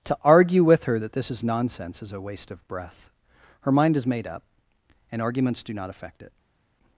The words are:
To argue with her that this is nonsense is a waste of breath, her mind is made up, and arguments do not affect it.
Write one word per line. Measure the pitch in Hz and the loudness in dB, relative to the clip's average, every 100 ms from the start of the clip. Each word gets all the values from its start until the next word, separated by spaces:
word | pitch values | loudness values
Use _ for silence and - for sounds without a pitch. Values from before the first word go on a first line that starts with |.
To | - - | -6 0
argue | 143 170 180 185 | 6 6 8 4
with | 165 165 | 6 4
her | - 113 | 2 -4
that | 110 | -4
this | 135 - | -6 -6
is | 113 | -4
nonsense | 117 113 120 - 87 - | -2 -2 -2 -6 -12 -12
is | 107 | -12
a | 98 | -12
waste | 98 101 - | -12 -12 -12
of | 92 _ | -16 _
breath, | 92 87 - _ _ _ _ _ _ | -12 -12 -18 _ _ _ _ _ _
her | 139 | 2
mind | 139 160 147 | 4 4 2
is | 120 | -2
made | 120 90 | -6 -8
up, | 85 _ _ _ _ _ _ _ | -14 _ _ _ _ _ _ _
and | 113 | -6
arguments | 113 127 127 117 | -4 -2 -2 -2
do | - | -10
not | 107 92 | -10 -10
affect | - 85 _ | -12 -18 _
it. | - _ _ _ _ _ _ | -20 _ _ _ _ _ _